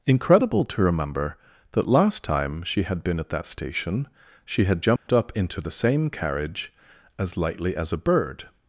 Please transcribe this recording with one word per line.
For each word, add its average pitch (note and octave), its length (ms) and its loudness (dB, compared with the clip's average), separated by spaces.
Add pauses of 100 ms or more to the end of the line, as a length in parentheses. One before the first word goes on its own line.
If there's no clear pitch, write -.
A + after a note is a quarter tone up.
Incredible E3 580 4
to - 160 -4
remember D2 560 0 (360)
that - 140 2
last E3+ 360 4
time D2 400 -2
she G2 200 -2
had F2 200 -4
been E2+ 160 -2
at D#2+ 100 -6
that D#2 160 -4
station F2 640 -6 (380)
she - 200 0
had F2+ 160 0
jumped - 320 0
up A#2+ 240 0
into F#2 240 -4
the E2 120 -8
same D3 380 0
carriage D#2 640 -6 (460)
as F#2 180 -4
lightly E2+ 400 -2
as E2 160 -4
a E2 60 -2
bird. G#2 500 0 (200)